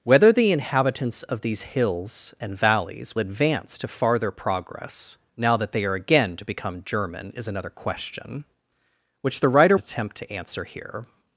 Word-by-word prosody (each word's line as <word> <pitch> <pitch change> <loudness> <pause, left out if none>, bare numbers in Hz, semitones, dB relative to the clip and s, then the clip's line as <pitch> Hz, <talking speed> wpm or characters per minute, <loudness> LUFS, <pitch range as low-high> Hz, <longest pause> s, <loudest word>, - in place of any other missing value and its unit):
Whether 140 - +9
the 230 -4 +4
inhabitants 130 -5 0
of 125 -4 -6
these 110 -2 0
hills 110 -6 -2
and 100 -5 -9
valleys 110 -3 +1
advance 145 +10 -1
to - - -5
farther - - 0
progress - - -4 0.2
now 115 0 +3
that 105 -2 -5
they 110 -3 -1
are 95 -1 -1
again 95 - +3
to - - -11
become 90 -1 -8
German, 100 -3 -5
is 120 -2 -4
another 100 -3 -7
question, 140 +2 -8 0.8
which 135 -1 +1
the 140 - +5
writer 155 +9 +8
attempt 115 - -3
to - - -7
answer - - -3
here. - - -12
115 Hz, 160 wpm, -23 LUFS, 100-135 Hz, 0.8 s, Whether